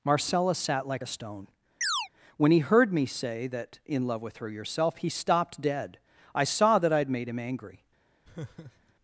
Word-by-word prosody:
Marcella 165 +6 +2
sat 135 -2 -1
like 130 -1 -5
a 130 - -9
stone. 105 -5 -10 0.9
"When 150 +1 +6
he 170 - +8
heard 215 - +5
me 145 -5 +2
say 120 0 -5
that 125 -2 -9
'in 135 -5 -2
love 115 -2 -4
with 110 -3 -11
her 115 - -8
yourself,' 110 +10 -2
he 170 - -3
stopped 170 -2 0
dead. 140 -10 -3 0.4
I 140 - +3
saw 215 +9 +5
that 170 -4 +2
I 150 - +5
had 145 -2 0
made 120 -2 -3
him 120 +1 -6
angry. 120 -6 -9
135 Hz, 180 wpm, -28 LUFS, 120-160 Hz, 0.9 s, he